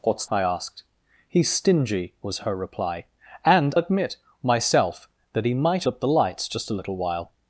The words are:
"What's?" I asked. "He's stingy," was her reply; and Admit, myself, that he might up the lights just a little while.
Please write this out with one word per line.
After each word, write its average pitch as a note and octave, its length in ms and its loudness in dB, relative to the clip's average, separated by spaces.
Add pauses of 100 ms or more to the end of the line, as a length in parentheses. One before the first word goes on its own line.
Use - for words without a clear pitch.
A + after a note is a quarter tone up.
"What's?" - 260 0
I G#2 100 0
asked. F2+ 440 -4 (440)
"He's - 240 2
stingy," G#2+ 680 2
was G2+ 180 -6
her G2+ 160 -2
reply; F2 480 -6 (400)
and D#3 320 4
Admit, F3 400 0 (260)
myself, A#2+ 680 0 (240)
that A2 100 0
he B2 100 0
might E3 320 0
up B2+ 140 -2
the B2 80 0
lights C3+ 400 0
just - 240 -6
a - 20 -2
little F#2+ 220 -6
while. E2+ 340 -4 (200)